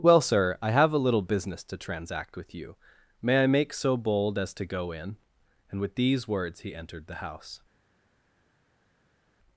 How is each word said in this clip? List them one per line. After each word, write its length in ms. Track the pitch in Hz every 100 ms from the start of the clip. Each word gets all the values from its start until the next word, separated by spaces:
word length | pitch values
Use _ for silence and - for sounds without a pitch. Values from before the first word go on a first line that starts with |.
"Well, 160 | 165 170
sir, 380 | - 107 92 90
I 100 | 110
have 220 | 120 156
a 100 | 151
little 180 | 127 117
business 400 | 92 104 92 82
to 120 | - 92
transact 600 | - 82 82 80 76 -
with 160 | 82
you. 240 | 90 73 - _ _ _ _
May 220 | 117 135
I 40 | 135
make 260 | 139 147
so 240 | - 139 127
bold 400 | 110 104 104 101
as 160 | 95
to 120 | - 92
go 280 | 92 87
in?" 240 | 80 87 110 _ _ _ _ _
And 120 | 98
with 140 | 98 -
these 320 | 127 135 113
words, 340 | 98 87 85
he 120 | 101
entered 340 | 85 82 85 78
the 120 | 85
house. 400 | 87 78 - - _ _ _ _ _ _ _ _ _ _ _ _ _ _ _ _ _ _ _